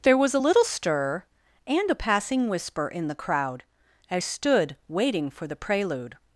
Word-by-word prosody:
There 260 -1 +8
was 275 0 +4
a 275 - +4
little 340 - +6
stir 155 - -1 0.4
and 350 +7 +1
a 315 - +3
passing 225 +4 +1
whisper 170 -5 -3
in 170 -3 -5
the 150 - -5
crowd 135 -4 -2 0.5
as 180 -1 -1
stood 180 - +1
waiting 175 - 0
for 160 +3 -10
the 150 - -8
prelude. 150 - -3
180 Hz, 170 wpm, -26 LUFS, -, 0.5 s, There